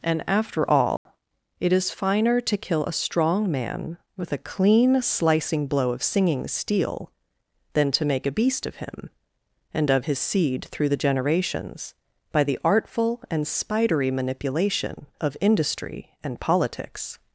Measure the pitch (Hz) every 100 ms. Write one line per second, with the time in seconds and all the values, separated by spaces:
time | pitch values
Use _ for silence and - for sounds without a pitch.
0 | 165 160 - 202 220 - - 147 123 -
1 | - _ _ _ _ _ 180 185 185 -
2 | 196 208 226 240 240 202 - 160 - -
3 | - - 160 190 208 139 113 113 127 170
4 | _ - 180 - - - 190 220 254 262
5 | - - 160 156 - 151 139 139 127 123
6 | - 202 185 135 131 - - 202 117 -
7 | - _ _ _ _ _ _ 147 143 -
8 | 147 131 139 139 254 - - - - -
9 | - _ _ _ _ _ _ 151 147 135
10 | 123 139 - 196 156 127 - - 147 139
11 | 143 135 131 170 180 - - - - _
12 | _ _ _ 156 143 131 165 214 - -
13 | 226 240 - 160 151 - - 214 233 156
14 | 131 131 127 135 139 139 202 - - -
15 | 147 _ 147 135 202 208 147 - - -
16 | - _ 139 120 - 180 131 - - -
17 | - - _